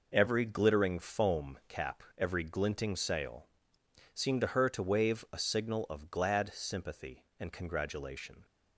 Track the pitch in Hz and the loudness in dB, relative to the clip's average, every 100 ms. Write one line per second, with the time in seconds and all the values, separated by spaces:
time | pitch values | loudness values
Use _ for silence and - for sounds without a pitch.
0 | _ - 104 120 113 104 107 107 95 87 | _ 4 4 4 0 4 4 6 2 0
1 | - - 104 82 69 67 _ - 71 - | -4 0 2 2 -2 -12 _ -6 -6 -6
2 | - - 90 90 80 95 104 104 110 92 | -18 -4 -2 0 -2 0 0 0 -2 -2
3 | - 85 65 58 - _ _ _ _ - | -2 -2 -2 -10 -18 _ _ _ _ -20
4 | - - 139 131 117 127 131 - 92 104 | -16 -4 0 2 2 2 2 2 2 4
5 | 110 113 - - - 110 110 110 110 76 | 4 2 -6 -6 -2 -2 0 -2 -2 -8
6 | 78 87 92 101 101 - - 98 - - | -6 0 2 2 0 -6 -6 -6 -6 -10
7 | 67 - _ _ 90 - 87 80 76 73 | -12 -14 _ _ -10 -8 -4 -2 -2 -4
8 | 69 67 - - - _ _ | -8 -10 -12 -16 -20 _ _